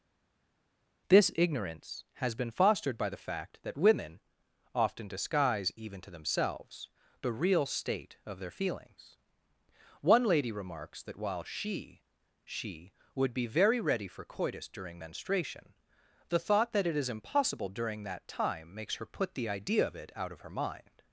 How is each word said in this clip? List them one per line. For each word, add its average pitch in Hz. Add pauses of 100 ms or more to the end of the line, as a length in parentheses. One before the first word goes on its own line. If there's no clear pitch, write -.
(1080)
This 202
ignorance 113 (120)
has 123
been 117
fostered 180
by 104
the 98
fact 82
that 110
women, 123 (540)
often 113
disguise 110
even 101
to -
themselves 87 (320)
the 123
real 151
state -
of 95
their 92
feelings. - (840)
One 220
lady 151
remarks 90
that 92
while 95
she 98 (420)
she 90 (220)
would 131
be 120
very 202
ready 120
for -
coitus 127
during 87
menstruation, - (560)
the 170
thought 208
that 196
it 165
is 135
impossible 113
during 107
that 95
time 85
makes 107
her 110
put -
the 117
idea 110
of 87
it 76
out 92
of 87
her 87
mind. 90